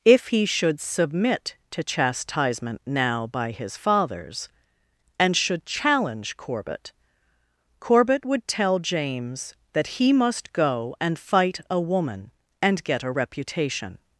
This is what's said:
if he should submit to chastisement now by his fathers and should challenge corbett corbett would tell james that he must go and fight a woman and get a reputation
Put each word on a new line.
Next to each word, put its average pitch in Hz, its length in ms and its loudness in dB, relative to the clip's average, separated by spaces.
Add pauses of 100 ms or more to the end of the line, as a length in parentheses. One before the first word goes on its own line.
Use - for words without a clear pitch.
if 247 240 8
he 214 180 2
should 160 340 0
submit 180 760 -2 (160)
to 165 120 -6
chastisement 127 1000 -2
now 123 420 -2
by 117 240 -4
his 104 260 -10
fathers 123 720 -2 (720)
and 180 180 4
should - 300 -2
challenge 185 720 0
corbett - 560 -8 (880)
corbett 247 460 4
would 262 220 -2
tell 190 320 0
james 131 760 -4 (180)
that - 260 -2
he 254 140 6
must 240 400 2
go 127 480 0
and 170 180 0
fight 185 420 2 (100)
a 180 100 0
woman 160 500 -2 (320)
and 196 220 2
get 131 200 -2
a 127 80 -4
reputation 127 880 -4 (220)